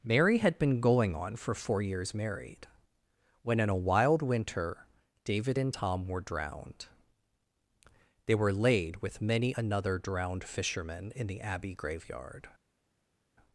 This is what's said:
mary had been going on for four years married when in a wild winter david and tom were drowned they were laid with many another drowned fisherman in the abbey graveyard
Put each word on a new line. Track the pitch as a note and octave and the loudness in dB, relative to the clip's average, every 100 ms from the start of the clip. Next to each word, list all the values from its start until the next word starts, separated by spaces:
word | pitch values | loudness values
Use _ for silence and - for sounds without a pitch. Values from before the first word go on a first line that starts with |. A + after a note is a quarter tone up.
mary | A2+ A#2 F3+ A#3 | 2 4 4 4
had | G#3 E3 | 2 2
been | C#3+ B2 | 2 4
going | A#2+ B2 G#2 | 6 6 4
on | D#2 F2+ | 0 -6
for | A2+ - | -6 -6
four | A2+ - G#2 | -4 0 0
years | G2+ F#2 F#2 | 0 -2 -4
married | G#2+ G#2+ G2+ - - - _ _ _ _ _ _ _ | -4 -4 -6 -10 -16 -20 _ _ _ _ _ _ _
when | A#2+ A2+ | 0 2
in | G#2+ | 4
a | F#2+ | 2
wild | F#2 F#2+ C3 D#3+ | 4 4 6 4
winter | C#3 A#2+ G#2+ - E2+ - - _ _ _ | 2 0 0 -4 -4 -6 -16 _ _ _
david | - G#2 B2 C3 | -2 0 0 0
and | C3+ | 0
tom | - G2 F2+ F#2 | -2 -2 -2 -2
were | F#2 | -4
drowned | - D#2+ D2+ - - - - _ _ _ _ _ _ _ _ _ _ _ _ _ - | -4 -4 -4 -8 -14 -18 -20 _ _ _ _ _ _ _ _ _ _ _ _ _ 0
they | G#2+ | 2
were | G#2 | 4
laid | G2 A#2+ A2+ E2 F#2+ | 4 4 4 2 -6
with | F#2+ - | -8 -4
many | G#2+ A2+ B2 | 0 2 0
another | B2 A2 G2+ G2 F#2 | -2 0 0 0 -2
drowned | G2 F#2 F2+ F#2 | -2 -4 -2 -6
fisherman | - - F#2 - E2 E2+ G2 | -6 -6 -4 -6 -8 -10 -10
in | C3+ G#2+ | -6 -6
the | G2 | -6
abbey | G#2+ F2+ G2 | -6 -6 -8
graveyard | F2+ D2+ D#2+ - B1 B1+ - - _ _ _ _ _ _ _ _ _ _ | -8 -8 -8 -10 -14 -12 -16 -20 _ _ _ _ _ _ _ _ _ _